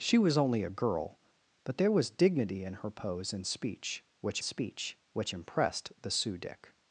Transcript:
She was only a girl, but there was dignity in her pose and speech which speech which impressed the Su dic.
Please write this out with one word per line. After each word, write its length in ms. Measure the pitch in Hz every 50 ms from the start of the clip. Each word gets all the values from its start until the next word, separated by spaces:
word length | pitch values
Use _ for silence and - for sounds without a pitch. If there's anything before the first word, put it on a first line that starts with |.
She 160 | - - -
was 180 | 233 214 170 143
only 280 | 151 143 131 120 110 95
a 80 | 85
girl, 480 | 98 - 127 113 92 80 76 - - _ _ _ _ _ _ _ _ _ _
but 140 | - 127
there 140 | - 190 208
was 180 | 220 185 120 -
dignity 540 | - - 170 190 180 143 113 90 98 95 92
in 100 | 92 92
her 160 | 92 - 107
pose 440 | - - - 101 90 90 92 - -
and 120 | 95 92
speech 580 | - - - - 117 - - - - - - _ _ _ _
which 220 | - 104 - -
speech 540 | - - - - 123 101 - - - - - _ _ _
which 200 | _ 113 107 -
impressed 580 | 101 87 85 - - 160 135 80 - - - - - _
the 80 | - 101
Su 260 | - - - 117 95
dic. 380 | 87 - - - _ - - _ _ _ _